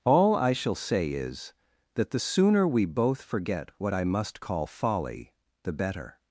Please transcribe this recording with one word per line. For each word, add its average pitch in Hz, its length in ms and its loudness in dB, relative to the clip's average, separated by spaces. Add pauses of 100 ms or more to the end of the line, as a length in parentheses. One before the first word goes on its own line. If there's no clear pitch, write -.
All 185 320 6
I 127 180 2
shall 120 220 -2
say 90 340 0
is, 67 440 -6 (420)
that 110 160 0
the 127 80 -2
sooner 196 500 2
we 120 180 2
both 117 360 0
forget 92 580 -4
what 98 160 -2
I 95 100 0
must 95 380 -2
call 80 260 -2
folly, 69 680 -6 (300)
the 87 100 -6
better." 85 460 -6 (120)